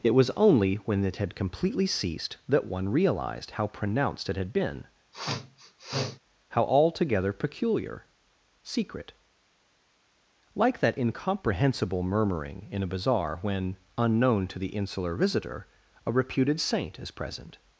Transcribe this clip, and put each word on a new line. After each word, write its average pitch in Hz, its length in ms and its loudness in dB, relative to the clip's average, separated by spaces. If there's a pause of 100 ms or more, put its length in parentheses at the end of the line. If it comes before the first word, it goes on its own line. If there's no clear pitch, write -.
It 117 80 4
was 127 200 6
only 117 440 6
when 101 300 0
it 95 120 -2
had 101 180 -2
completely 190 500 -2
ceased - 520 -4 (100)
that 135 180 2
one 95 240 -2
realized 101 600 0
how 107 160 -2
pronounced 104 640 -2
it 90 80 -2
had 95 140 -4
been, 85 360 -4 (1600)
how 117 140 2
altogether 131 680 2
peculiar, - 760 -4 (560)
secret; - 500 -6 (1400)
like 240 260 2
that 117 180 2
incomprehensible 117 1040 0
murmuring 92 680 0
in 98 140 -2
a 92 40 -2
bazaar 92 520 0
when, 95 380 -2 (200)
unknown 117 500 4
to 90 120 -10
the 95 160 -6
insular 92 400 -4
visitor, 127 540 -2 (360)
a 117 60 -2
reputed 131 480 0
saint 139 400 -4
is - 120 -12
present. - 480 -10 (200)